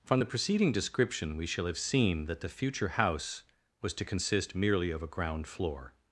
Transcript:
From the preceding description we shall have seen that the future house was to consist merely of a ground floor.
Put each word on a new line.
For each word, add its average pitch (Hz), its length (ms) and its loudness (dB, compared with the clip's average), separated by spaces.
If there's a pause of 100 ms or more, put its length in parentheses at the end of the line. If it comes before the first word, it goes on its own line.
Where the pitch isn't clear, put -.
From 131 160 4
the 127 80 4
preceding 196 460 2
description 95 640 0
we 82 100 -2
shall 87 200 -2
have 87 120 -2
seen 92 460 2
that 82 160 -4
the 90 80 -6
future 127 420 -4
house 87 540 0 (380)
was 104 140 -2
to 104 100 -4
consist 98 500 0
merely 92 380 2
of 80 100 -4
a 80 80 -8
ground 80 380 -2
floor. 71 440 -4 (200)